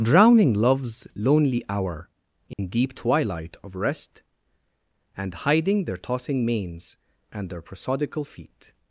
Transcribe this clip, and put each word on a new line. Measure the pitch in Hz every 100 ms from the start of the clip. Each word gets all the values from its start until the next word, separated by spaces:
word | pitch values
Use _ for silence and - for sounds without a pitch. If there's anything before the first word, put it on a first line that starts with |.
Drowning | 113 156 226 233 160
love's | 104 120 135 127 107 -
lonely | - 113 151 143 123 -
hour | 101 95 82 - _ _ _ _
in | - 92
deep | 113 131
twilight | - 113 151 120 85 85 -
of | 101
rest, | 95 110 170 - - _ _ _ _ _ _ _ _ _
And | - 98
hiding | 85 - 160 165 208
their | 143 90
tossing | - 127 - 135
manes | 120 117 90 82 - - _ _ _
and | 107 95
their | 87
prosodical | - 98 - 135 143 -
feet. | 143 - - _ - _ _